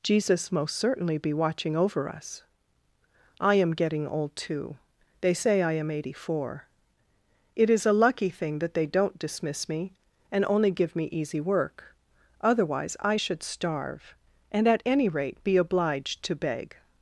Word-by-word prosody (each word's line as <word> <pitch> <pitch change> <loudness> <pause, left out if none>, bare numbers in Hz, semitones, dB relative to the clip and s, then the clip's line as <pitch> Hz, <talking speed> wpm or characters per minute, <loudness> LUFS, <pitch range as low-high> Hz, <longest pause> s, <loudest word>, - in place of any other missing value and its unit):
Jesus 195 -3 +2
most 155 -4 -1
certainly 180 -10 0
be 155 0 -2
watching 160 0 -1
over 185 +5 +1
us. - - -11 1.0
I 200 +1 +5
am 180 -4 +4
getting 155 -2 -1
old 150 -1 -4
too; 150 -2 -6 0.4
they 180 -1 +4
say 200 +2 +3
I 165 -2 +1
am 155 0 -2
eighty 150 -4 -6
four. 155 -5 -6 0.9
It 225 0 +5
is 225 -2 +4
a 215 - +6
lucky 225 -2 +4
thing 155 -3 -5
that 170 +1 -3
they 165 -2 +1
don't 185 +4 0
dismiss 155 -2 -5
me, 170 +4 -5 0.4
and 200 0 +2
only 205 0 +4
give 175 -2 -1
me 165 -1 -1
easy 155 -2 -4
work; 190 +5 -2 0.5
otherwise 220 -8 +1
I 210 +1 +2
should 180 -6 -2
starve, 155 -5 -5 0.4
and 215 +2 +3
at 225 -1 +5
any 260 -2 +4
rate 140 -7 -4
be 195 -2 +3
obliged 170 -6 +1
to - - -2
beg." - - -5
175 Hz, 160 wpm, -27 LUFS, 155-200 Hz, 1.0 s, a